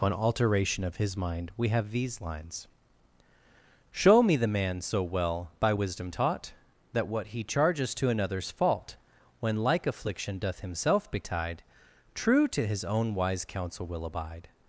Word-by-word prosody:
On 100 +1 +3
alteration 110 -4 +2
of 90 -1 -4
his 100 -1 -2
mind 85 -3 -4
we 120 0 0
have 110 -2 0
these 120 +1 -3
lines: 80 0 -8 1.2
Show 215 +6 +8
me 190 -9 +6
the 115 -5 +2
man 95 -3 -1
so 95 +2 -1
well 85 -2 -2
by 110 -1 +4
wisdom 95 -3 -3
taught 85 - -1 0.4
That - - 0
what 110 +1 -4
he 115 0 -6
charges 140 - +2
to 130 - +1
another's 95 -5 -1
fault, - - 0 0.4
When 110 -1 -1
like 160 +6 +2
affliction 105 -6 -4
doth 95 -2 -4
himself 105 - +1
betide, 85 - -5 0.5
True 270 +6 +5
to 115 - -1
his 105 -2 -2
own 110 +1 -1
wise 90 -1 -1
counsel 90 0 -7
will 85 -1 -7
abide. 80 +1 -8
100 Hz, 160 wpm, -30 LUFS, 90-115 Hz, 1.2 s, Show